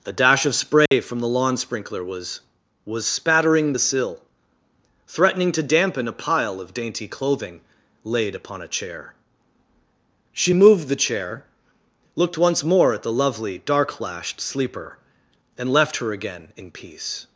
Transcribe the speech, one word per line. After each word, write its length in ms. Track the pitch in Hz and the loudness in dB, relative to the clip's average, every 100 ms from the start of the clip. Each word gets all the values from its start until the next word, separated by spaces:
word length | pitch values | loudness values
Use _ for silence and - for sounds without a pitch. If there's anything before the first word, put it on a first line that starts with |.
A 100 | - | -10
dash 340 | 92 127 135 147 | 2 4 4 2
of 80 | |
spray 440 | - - 151 151 131 | -2 2 4 6 4
from 200 | - 120 | 0 -4
the 80 | 120 | -2
lawn 300 | 123 131 127 | 0 0 -2
sprinkler 460 | - 113 101 101 | -4 -8 -6 -8
was 360 | 90 92 90 - _ _ _ _ - | -6 -8 -8 -14 _ _ _ _ -8
was 180 | 113 | -6
spattering 680 | - - 165 160 160 160 151 | -4 -4 2 4 4 4 2
the 100 | 127 | 0
sill, 380 | - 135 110 82 _ _ _ _ _ _ _ _ _ | 0 0 -2 -6 _ _ _ _ _ _ _ _ _
threatening 420 | - 185 185 180 | 2 2 4 0
to 120 | 160 | 0
dampen 440 | 139 156 190 143 117 | 2 2 2 -2 -6
a 120 | - | -6
pile 420 | - 160 113 95 | -2 0 0 -4
of 120 | 90 | -8
dainty 360 | 123 117 107 101 | -8 -8 -8 -12
clothing 500 | - 135 135 95 85 _ _ _ _ | -6 -2 -2 -4 -12 _ _ _ _
laid 320 | 110 117 107 92 | -4 -2 -2 -4
upon 240 | - 95 | -12 -12
a 80 | 85 | -8
chair. 460 | - 95 82 73 _ _ _ _ _ _ _ _ _ _ _ _ | -8 -8 -12 -16 _ _ _ _ _ _ _ _ _ _ _ _
She 220 | - 175 | -4 2
moved 360 | 180 202 196 139 | 8 8 8 2
the 140 | 135 | -4
chair, 420 | - 110 90 120 _ _ _ _ _ _ _ | -2 -4 -6 -10 _ _ _ _ _ _ _
looked 220 | - 170 160 | -2 -2 2
once 260 | 175 170 | 2 2
more 300 | 151 185 147 | 2 4 4
at 80 | 107 | 2
the 120 | 117 | -2
lovely 500 | 117 139 110 110 90 | 0 0 -2 -8 -6
dark 340 | 110 143 139 - | 0 0 0 -4
lashed 400 | 101 87 - - | -10 -8 -10 -8
sleeper, 600 | - 135 127 95 - - _ _ _ _ _ - | -8 -4 -4 -6 -14 -18 _ _ _ _ _ -8
and 160 | 123 | 0
left 240 | 139 147 - | 2 2 -2
her 160 | 117 | -6
again 360 | 101 101 87 82 - | -6 -8 -10 -18 -18
in 120 | 92 | -18
peace. 560 | - 92 76 - - - | -16 -18 -14 -12 -12 -14